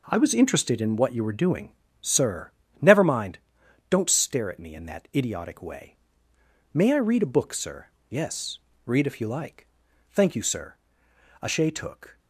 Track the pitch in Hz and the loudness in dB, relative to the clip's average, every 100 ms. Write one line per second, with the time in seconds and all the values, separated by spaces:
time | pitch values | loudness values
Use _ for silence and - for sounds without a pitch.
0 | - 208 277 226 254 156 - 113 110 110 | 0 2 2 4 4 2 0 0 0 2
1 | 127 120 110 107 180 82 - _ _ _ | 0 0 -4 0 0 0 -6 _ _ _
2 | - - 123 87 - _ _ _ 156 208 | -2 0 0 -2 -12 _ _ _ 6 8
3 | 180 123 98 - _ _ _ _ _ 185 | 6 2 -4 -10 _ _ _ _ _ 0
4 | 180 - - 135 101 - 82 78 85 - | 2 0 0 -2 -4 -8 -14 -14 -14 -14
5 | _ - 123 92 85 - 82 71 - _ | _ -4 -2 -6 -10 -12 -14 -14 -16 _
6 | _ _ _ _ _ _ _ 147 220 294 | _ _ _ _ _ _ _ 2 2 2
7 | 220 240 190 - - - - 71 - _ | 0 0 2 0 0 -10 -10 -12 -18 _
8 | _ 131 - - - - _ _ - 127 | _ -6 -6 -6 -10 -14 _ _ -2 0
9 | 143 - 110 135 156 - _ _ _ _ | 0 -4 -6 -6 -10 -16 _ _ _ _
10 | _ - 190 113 - - - _ _ _ | _ 0 2 0 -4 -6 -10 _ _ _
11 | _ _ _ - - - 160 160 - - | _ _ _ -10 -6 0 0 -2 -14 -16
12 | - _ | -20 _